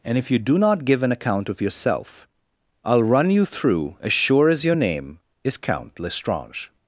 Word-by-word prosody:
"And 115 +2 -2
if 130 +1 -4
you 125 - +3
do 135 +8 +1
not 210 -7 +2
give 135 -1 +2
an 130 - +2
account 100 -5 -3
of 105 0 -7
yourself, 100 0 -3 0.6
I'll 120 0 +3
run 130 +10 +3
you 200 +1 +3
through 80 - -2
as - - -3
sure 140 +4 +5
as 165 -1 +1
your 170 0 +3
name 75 - -3 0.2
is - - -1
Count - - -6
L'Estrange!" - - -5
130 Hz, 190 wpm, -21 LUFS, 100-155 Hz, 0.6 s, sure